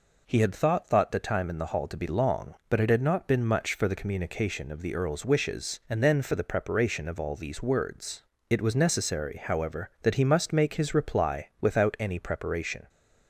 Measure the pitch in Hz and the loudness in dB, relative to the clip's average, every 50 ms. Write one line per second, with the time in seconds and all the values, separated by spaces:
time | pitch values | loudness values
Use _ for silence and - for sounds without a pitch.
0 | _ _ _ _ _ - - 117 110 101 - - - 151 175 - - _ 120 107 | _ _ _ _ _ 0 2 4 4 2 2 2 2 2 2 0 0 _ 4 4
1 | 92 - - 98 - - 113 95 90 87 85 80 80 - - 90 73 76 - 80 | 4 4 -2 -4 -2 0 -2 -2 0 -2 -4 -4 -4 -2 -2 -4 -4 -4 -6 -6
2 | 87 - 78 107 131 127 80 58 - - - _ _ _ 123 110 113 113 117 117 | -4 -2 0 0 2 0 0 -2 -6 -12 -16 _ _ _ 2 2 4 4 4 4
3 | 131 147 175 185 - - 135 123 120 113 113 - - - - - - 95 95 - | 4 0 0 0 0 0 0 2 4 2 2 0 0 -4 -2 0 0 0 0 -2
4 | - 101 98 92 87 82 - - 113 95 - - 69 67 76 78 87 85 - 85 | -4 -4 -2 -2 -4 -4 -2 -2 -2 -2 -2 -6 -8 -8 -8 -6 -6 -4 -2 -2
5 | 90 82 73 73 - 117 143 143 - - - 58 - - - - _ - 117 110 | -2 -2 -4 -4 0 0 2 2 2 -4 -6 -6 -8 -10 -10 -10 _ -4 -2 2
6 | 120 151 151 143 127 - - 90 87 - - 92 - - 87 104 135 - - - | 4 4 4 2 0 0 -2 -2 -2 -2 -4 -4 -2 0 0 2 2 2 0 -4
7 | 76 80 85 85 78 73 73 - 82 71 73 - - 120 135 113 - 50 50 - | -6 -6 -6 -4 -4 -6 -6 -6 -8 -8 -8 -6 -2 0 0 0 -2 -4 -8 -12
8 | - - - - _ _ _ _ _ _ 117 107 107 113 113 131 160 170 - - | -12 -14 -14 -14 _ _ _ _ _ _ -2 0 2 0 2 4 2 2 2 0
9 | 92 - 92 76 76 69 - - - - 92 80 80 80 - 78 90 - _ _ | -2 -2 -2 -2 -4 -6 -8 -10 -4 -2 -2 -2 -2 -2 -4 -8 -10 -10 _ _
10 | - 113 - - 135 135 147 170 - - - 156 151 147 - - 151 139 - 151 | 0 0 2 4 4 4 4 4 2 0 2 2 2 2 0 -2 -2 0 0 -2
11 | - - - 101 82 73 71 71 - _ _ _ - 107 - 113 104 107 - - | -2 2 0 2 2 2 0 -6 -8 _ _ _ 0 2 4 4 4 4 2 0
12 | 113 101 90 87 - - 82 - - 82 82 85 80 - - - - _ _ _ | -4 -4 -4 -6 -4 -4 -6 -4 -2 -4 -2 -2 -4 -6 -8 -10 -12 _ _ _
13 | _ _ _ _ _ | _ _ _ _ _